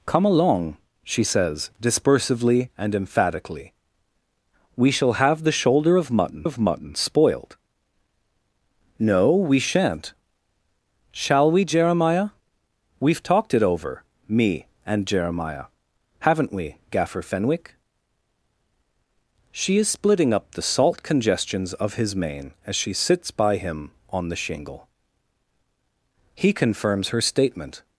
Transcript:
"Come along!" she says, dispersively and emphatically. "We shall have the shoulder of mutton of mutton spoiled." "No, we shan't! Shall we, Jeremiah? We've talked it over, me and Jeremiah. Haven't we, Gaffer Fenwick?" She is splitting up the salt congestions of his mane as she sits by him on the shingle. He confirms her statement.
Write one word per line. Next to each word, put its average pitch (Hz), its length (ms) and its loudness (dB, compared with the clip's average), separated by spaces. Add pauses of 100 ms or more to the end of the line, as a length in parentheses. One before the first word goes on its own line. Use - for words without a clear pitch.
"Come 180 200 2
along!" 147 520 2 (260)
she - 200 -4
says, 85 480 -2 (100)
dispersively 123 960 0
and 104 180 -4
emphatically. 90 760 -4 (1000)
"We 127 160 4
shall 131 220 2
have 151 300 2
the 156 80 2
shoulder 151 440 2
of 156 160 0
mutton 87 360 -2
of 139 160 -6
mutton 76 380 -2
spoiled." - 640 0 (1400)
"No, 107 340 4
we 160 280 4
shan't! 123 540 -2 (1000)
Shall 143 380 2
we, 185 140 2
Jeremiah? 170 680 0 (720)
We've 151 240 0
talked 196 300 2
it 110 100 4
over, 78 400 -2 (240)
me 107 400 0 (180)
and 104 220 -2
Jeremiah. 85 580 -4 (540)
Haven't 156 320 0
we, 85 240 -8 (140)
Gaffer 90 320 -2
Fenwick?" 110 540 -4 (1800)
She - 260 0
is 214 100 2
splitting 180 460 2
up - 180 -2
the 87 100 -8
salt - 400 0
congestions 104 720 -2
of 104 220 -6
his 104 200 -4
mane 71 380 -6 (120)
as 101 100 -8
she - 180 -6
sits - 380 -2
by 104 260 0
him 80 340 -8 (180)
on 90 180 -4
the 85 80 -6
shingle. 71 520 -12 (1500)
He 196 200 2
confirms 101 560 -2
her 117 120 -2
statement. 110 600 -2 (160)